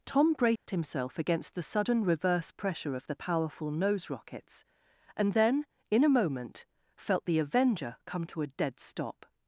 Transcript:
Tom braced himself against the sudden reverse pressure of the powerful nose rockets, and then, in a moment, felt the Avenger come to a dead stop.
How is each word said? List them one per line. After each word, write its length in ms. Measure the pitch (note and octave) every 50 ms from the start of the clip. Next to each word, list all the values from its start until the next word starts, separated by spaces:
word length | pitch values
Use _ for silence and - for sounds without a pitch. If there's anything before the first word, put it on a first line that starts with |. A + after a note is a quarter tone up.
| _
Tom 280 | - - C4+ D4+ E4 D#4
braced 380 | - B3 A3+ A#3 - _ -
himself 480 | G3 F3 D#3+ - - C#3+ B2 B2+ - -
against 360 | D#3 - E3+ D#3+ D#3 - _
the 80 | F3+
sudden 420 | D#3+ - - G#3+ G3+ - A#3+ A#3 G#3+
reverse 480 | F#3 E3+ D#3 - F#3 F3 F3 E3 -
pressure 440 | _ - - G3 E3+ - - D3+ C3
of 120 | B2+ _
the 80 | - D3
powerful 560 | _ - - F3 E3 D#3+ D3+ - - D#3 D3+
nose 380 | D3 D#3+ F#3 G3+ G#3 F#3+ - -
rockets, 560 | C#3 A#2 _ - - A#2 _ - - - - _ _ _ _ _ _ _ _ - -
and 180 | - F#3+ G3+ F3+
then, 320 | A3 A3 A3+ C4 D4 D4+ _ _ _ _ _
in 120 | G#3+ A#3 D4
a 60 | D#4
moment, 560 | C4+ B3+ G#3 D#3 C3+ B2 B2 - - - - _ _ _ _ _ _
felt 280 | - - - G3 - _
the 140 | - E3 D#3
Avenger 580 | D#3 D3 - B3 C4 B3+ A3 - C3+ A#2+ A#2+ _ _
come 200 | - - F3 E3
to 160 | - - E3
a 60 | D3+
dead 320 | C#3 _ - D#3+ C#3 - -
stop. 460 | - - - - C#3+ A#2 - _ - _ _ _ _